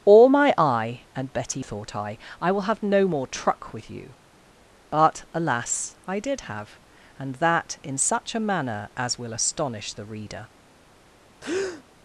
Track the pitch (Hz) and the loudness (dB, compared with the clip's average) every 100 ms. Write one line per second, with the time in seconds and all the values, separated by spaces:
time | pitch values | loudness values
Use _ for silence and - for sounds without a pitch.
0 | - 214 254 285 285 - 151 117 113 123 | 10 10 10 8 4 4 2 2 -2 -8
1 | - - 131 123 131 139 127 104 107 107 | -12 -10 -6 -6 -6 -8 -8 -10 -10 -8
2 | 104 107 - - 175 202 196 214 202 196 | -8 -10 -16 -4 -2 0 -2 -4 2 4
3 | 196 151 127 - - - - 113 - 101 | 4 0 -4 -2 -2 -4 -10 -16 -14 -16
4 | 95 - _ _ _ _ _ _ _ 147 | -16 -20 _ _ _ _ _ _ _ 2
5 | 160 - - 165 165 120 - - - - | 2 2 -8 -4 -2 -2 -4 -8 -8 -14
6 | - 196 262 269 - 107 107 - - - | -8 -8 -6 -8 -8 -12 -14 -20 -20 -20
7 | - - 135 131 165 170 - - 160 135 | -20 -12 -12 0 0 0 -4 -14 -8 -4
8 | - 233 - 226 214 185 127 104 104 - | -2 -2 -4 -6 -2 -2 -4 -8 -10 -8
9 | 123 - 120 113 - - 147 110 - - | -6 -6 -8 -4 -4 -2 -6 -6 -12 -12
10 | 107 110 104 95 110 _ _ _ _ _ | -12 -12 -12 -14 -16 _ _ _ _ _
11 | _ _ _ _ - 370 381 320 - _ | _ _ _ _ -6 -4 -4 -10 -20 _